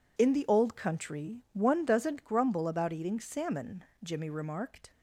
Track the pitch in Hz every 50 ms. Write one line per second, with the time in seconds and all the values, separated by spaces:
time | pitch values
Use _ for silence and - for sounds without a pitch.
0 | _ _ _ - 233 262 269 294 277 - 208 214 233 226 - - - 185 160 160
1 | - - 151 147 151 170 226 240 _ _ _ 196 202 240 302 349 320 262 220 233
2 | 226 320 294 - _ - 214 226 254 262 196 170 160 165 160 165 170 170 165 160
3 | 160 180 214 226 - - - 285 320 349 220 143 120 113 - 180 - _ _ _
4 | - 165 170 151 160 156 151 156 151 151 151 170 233 - - - - - _ _